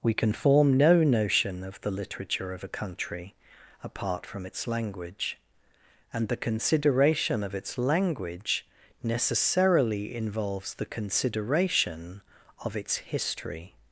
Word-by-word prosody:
We 115 - +3
can 110 -1 +1
form 140 0 +5
no 165 +4 +7
notion 105 -8 +2
of 95 0 -10
the 105 - -3
literature 95 -1 -4
of 95 +1 -9
a - - -6
country 90 -2 -7 0.5
apart 90 -2 -5
from 100 -2 -9
its 95 +6 -6
language, 100 -5 -4 0.7
and 115 -1 -2
the - - -1
consideration 140 +1 +2
of 100 -1 -6
its 100 +5 -6
language 125 - 0 0.4
necessarily 120 - +2
involves 105 -4 -4
the - - -6
consideration 105 - 0 0.4
of - - -5
its - - -1
history. 85 +3 -5
105 Hz, 120 wpm, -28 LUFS, 95-130 Hz, 0.7 s, no